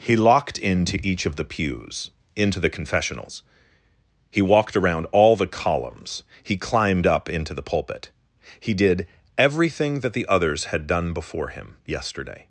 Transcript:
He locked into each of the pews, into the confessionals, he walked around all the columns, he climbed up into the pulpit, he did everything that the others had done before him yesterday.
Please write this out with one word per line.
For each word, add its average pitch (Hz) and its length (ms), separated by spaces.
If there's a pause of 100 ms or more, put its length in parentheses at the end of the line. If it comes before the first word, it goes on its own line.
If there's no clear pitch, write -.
He 117 120
locked 113 420
into 90 460
each 95 240
of 76 80
the 78 100
pews, - 640 (260)
into 101 240
the 80 120
confessionals, - 720 (880)
he 104 100
walked 101 340
around 85 360
all 110 240
the 98 100
columns, 64 800 (180)
he 101 160
climbed 98 480
up 82 240
into 78 240
the 67 80
pulpit, - 480 (500)
he 113 140
did 92 320 (320)
everything 147 640
that 120 140
the 123 140
others 82 380
had 78 220
done 85 260
before 80 360
him - 360
yesterday. - 540 (100)